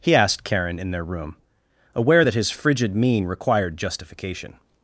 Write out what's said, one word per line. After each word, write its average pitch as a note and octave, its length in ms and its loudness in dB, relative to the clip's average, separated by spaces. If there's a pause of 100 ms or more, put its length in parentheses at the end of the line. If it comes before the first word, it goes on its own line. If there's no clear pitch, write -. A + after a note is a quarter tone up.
he E3 140 2
asked G#2+ 280 0
Karen F2 360 -4
in F#2 120 -6
their F2 120 -4
room, E2 340 -8 (580)
aware D3+ 300 6
that B2 100 4
his A2 160 0
frigid A#2+ 460 0
mien A2+ 300 2
required F#2 520 0
justification. - 760 -10 (280)